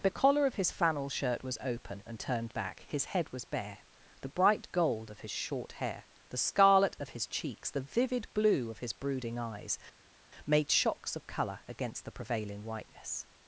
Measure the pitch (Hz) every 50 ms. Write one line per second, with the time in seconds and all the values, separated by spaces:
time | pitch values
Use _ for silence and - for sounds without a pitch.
0 | - 190 - - - 277 285 294 285 269 - - 190 - - - 175 165 156 147
1 | 139 139 - - 143 127 123 - - 127 123 - - 135 123 117 - - 98 101
2 | - - 117 110 - - 127 113 117 113 - 117 98 92 85 - - - - 143
3 | - - - 185 160 - - 127 - _ - 123 101 104 101 - - - _ -
4 | - - - - - - - 180 180 202 214 - - - - 175 170 147 117 107
5 | 113 110 107 - - 107 - - - - 143 127 - - - - 135 117 98 101
6 | - - - - - - - 127 - - - - 196 196 196 190 196 170 - -
7 | 143 - - 117 - - - - - 147 104 - - - - 139 135 - - 233
8 | 254 247 254 247 214 - - 208 214 214 196 143 120 113 110 - 127 117 - -
9 | 139 139 139 131 120 117 117 120 120 117 110 104 101 104 - - - - - -
10 | - - - - - - - - - 147 151 151 151 - - - - 233 - -
11 | - - - 151 - - - - 131 101 98 - - - 117 - 131 117 113 -
12 | - - - - 117 - 123 110 107 104 101 101 107 113 110 110 - - - -
13 | - - - - - - - - -